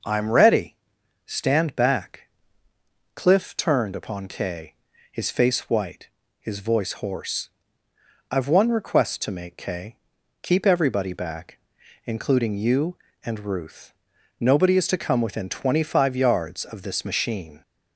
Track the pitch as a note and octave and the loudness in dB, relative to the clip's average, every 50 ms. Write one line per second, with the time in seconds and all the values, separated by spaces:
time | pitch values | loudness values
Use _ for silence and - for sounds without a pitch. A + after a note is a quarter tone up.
0 | _ G#2 G#2+ G#2+ G#2 A2 A2+ C#3 G3 A3+ F#3 A2+ E2+ - _ _ _ _ _ _ | _ -2 -2 -2 0 2 6 6 8 8 6 4 -2 -4 _ _ _ _ _ _
1 | _ _ _ _ _ - - - - C3+ C#3 D#3 E3+ D3+ - - A#2+ C3 C3+ G2+ | _ _ _ _ _ -12 -10 -4 0 2 2 2 0 0 0 0 2 2 2 -2
2 | E2+ - - - - _ _ _ _ _ _ _ _ _ _ _ _ _ _ _ | -4 -10 -20 -20 -20 _ _ _ _ _ _ _ _ _ _ _ _ _ _ _
3 | _ _ _ - - F3+ F#3+ G3 - - - - - E3+ D3 B2+ A2+ G2 F#2+ F#2 | _ _ _ 0 4 4 4 4 2 -4 -10 -4 0 0 2 2 0 -2 -4 -8
4 | - - G#2+ G2 G2 F#2 - - G#2+ F#2 F2 E2 D#2+ D#2 _ _ _ _ _ _ | -8 -8 -8 -8 -8 -10 -6 -4 -4 -4 -4 -6 -10 -14 _ _ _ _ _ _
5 | _ _ _ - G#2 - - - B2 B2+ B2 - - _ A#2+ G#2+ G2 F2 D#2+ _ | _ _ _ -8 -8 -4 0 2 2 2 2 -2 -4 _ -2 0 0 -4 -10 _
6 | - _ _ _ _ _ _ _ _ A#2 G2+ G2+ F#2+ A2+ A2+ A2 F#2+ - - - | -20 _ _ _ _ _ _ _ _ -8 -8 -6 -2 0 0 0 0 -2 -8 -8
7 | - G2+ F#2+ E2 - - - - - _ _ _ _ _ _ _ _ _ _ _ | -6 -6 -6 -6 -8 -8 -10 -10 -10 _ _ _ _ _ _ _ _ _ _ _
8 | _ _ _ _ _ _ C3+ C#3 B2 C#3 D3+ F#3 A3 A#3+ A#3 A3 - - - D3+ | _ _ _ _ _ _ -2 -2 0 4 4 4 4 4 0 -2 -4 2 2 2
9 | A2+ - - - - - G2 F2+ F2 F2 _ - - - F2+ F2 F#2 G#2+ - _ | 2 2 -2 -8 -6 -6 -6 -6 -8 -10 _ -10 -8 -6 -6 -6 -8 -12 -14 _
10 | _ _ _ _ _ _ _ _ - - F3 F#3+ - G3+ F3+ F3 E3 C3+ G2+ G2+ | _ _ _ _ _ _ _ _ -2 0 0 4 4 4 4 4 2 0 2 0
11 | F#2 F#2+ F2 - F2+ E2 D#2+ E2 E2 - - _ _ _ _ _ _ - - _ | -2 -2 -4 -4 -6 -6 -6 -10 -12 -16 -20 _ _ _ _ _ _ -20 -20 _
12 | _ - A2+ A2 - - C3+ B2+ A#2 A2 G2+ G2+ G#2+ A#2 B2+ C#3 D3+ F3 F3+ _ | _ -6 -6 -4 2 2 2 4 4 0 -2 0 0 2 2 2 0 -2 -6 _
13 | _ _ _ _ - A#2+ A2+ G#2 G2+ G#2 G2 F2+ D#2+ D#2 - - - - _ _ | _ _ _ _ -6 -6 -6 -6 -4 -4 -4 -4 -6 -10 -16 -20 -20 -20 _ _
14 | _ _ _ _ _ _ _ _ A2+ B2 C3+ D3 F3+ F#3 F#3 F#3 F3 - - - | _ _ _ _ _ _ _ _ 4 4 6 6 6 4 4 2 2 0 -4 -4
15 | - - C#3 A#2+ A#2 G#2+ - A2+ G2 - - - - C3 C3 D#3+ D#3 - - D#3 | 0 0 0 0 0 -2 -4 -6 -6 -6 -10 -4 -2 0 0 0 -2 2 2 2
16 | C3+ C3+ B2+ B2+ C3 B2 A2 F2+ E2 D#2+ F2 - - - - G2+ F#2 G2+ F2+ - | 2 2 2 2 2 4 4 2 0 -4 -8 -12 -12 -10 -12 -10 -8 -8 -8 -6
17 | - G2 F#2 - - C3 A2+ G2 E2 D#2+ D2 D2+ _ _ _ _ _ _ _ | -6 -6 -4 -4 -4 -4 -4 -6 -6 -12 -16 -20 _ _ _ _ _ _ _